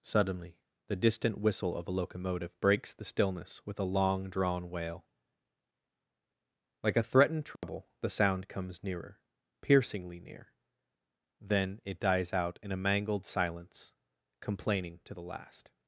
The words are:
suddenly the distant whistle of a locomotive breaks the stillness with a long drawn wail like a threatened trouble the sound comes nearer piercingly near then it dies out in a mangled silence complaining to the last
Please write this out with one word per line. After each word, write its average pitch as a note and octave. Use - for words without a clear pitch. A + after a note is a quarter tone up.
suddenly F#2
the G#2
distant A2
whistle G#2
of E2+
a -
locomotive F2+
breaks G2+
the -
stillness F#2+
with G#2
a G2+
long F#2+
drawn F2+
wail E2+
like G#2+
a A#2
threatened C#3+
trouble -
the A2+
sound F#2+
comes F#2
nearer F2+
piercingly F#2
near F2+
then G2
it G2
dies F#2
out F2+
in G2+
a F#2
mangled G2+
silence F2
complaining F#2+
to -
the F2
last -